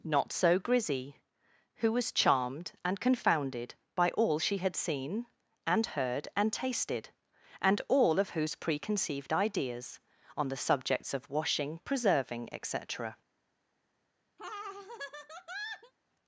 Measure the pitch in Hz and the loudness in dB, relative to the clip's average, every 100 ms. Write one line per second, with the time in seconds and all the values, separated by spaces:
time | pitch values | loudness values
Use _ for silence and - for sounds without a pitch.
0 | 160 147 - - 175 185 208 247 - 135 | 2 2 2 2 4 4 4 2 2 -4
1 | 131 - _ _ _ _ _ _ 220 233 | -4 -16 _ _ _ _ _ _ 0 2
2 | - - 175 135 123 139 175 _ 180 196 | 0 2 4 4 2 -6 -10 _ -2 2
3 | 254 254 208 165 135 127 123 - _ - | 2 4 4 2 0 -4 -8 -12 _ 2
4 | 180 - 214 151 - 202 180 170 - 143 | 2 4 2 2 0 0 -2 -2 -4 -4
5 | 135 208 240 _ _ _ - 220 220 - | -2 -4 -6 _ _ _ 0 0 0 -2
6 | 127 123 - - 214 - 262 240 - 120 | -2 -2 -4 0 0 0 -4 -4 -4 -4
7 | - _ _ _ - - 190 202 - 277 | -6 _ _ _ -20 0 2 2 2 4
8 | 202 160 196 170 156 - - 147 - 208 | 6 4 2 0 -2 -2 -2 -2 -2 -2
9 | - 139 - 160 208 196 131 120 127 - | -2 -4 -2 0 0 0 -2 -4 -10 -18
10 | _ _ - - 139 131 - 139 - 131 | _ _ -12 -4 -4 -2 2 2 2 -2
11 | - 135 - 143 151 - 143 165 - 277 | -2 -6 -2 -4 -2 -2 -4 -8 -4 0
12 | 233 151 127 120 - - - - - - | 2 2 0 -6 -8 -10 -6 -6 -6 -6
13 | 113 - _ _ _ _ _ _ _ _ | -6 -8 _ _ _ _ _ _ _ _
14 | _ _ _ _ 453 415 427 392 392 466 | _ _ _ _ -12 -10 -10 -12 -14 -12
15 | 539 587 571 659 740 784 855 - 494 _ | -12 -14 -16 -16 -12 -10 -8 -10 -16 _
16 | _ _ | _ _